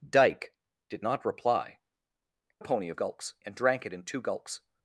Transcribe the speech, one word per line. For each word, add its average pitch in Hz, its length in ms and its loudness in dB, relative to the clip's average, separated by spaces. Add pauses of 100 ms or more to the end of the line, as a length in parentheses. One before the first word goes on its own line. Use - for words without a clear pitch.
Dyke - 460 4 (360)
did 98 140 -8
not 120 240 -2
reply. - 520 0 (800)
Pony 104 300 -2
of 82 120 -6
gulps - 400 -6 (100)
and 101 100 -10
drank 127 300 0
it 92 80 -8
in 90 100 -12
two 131 180 -8
gulps. - 400 -6 (240)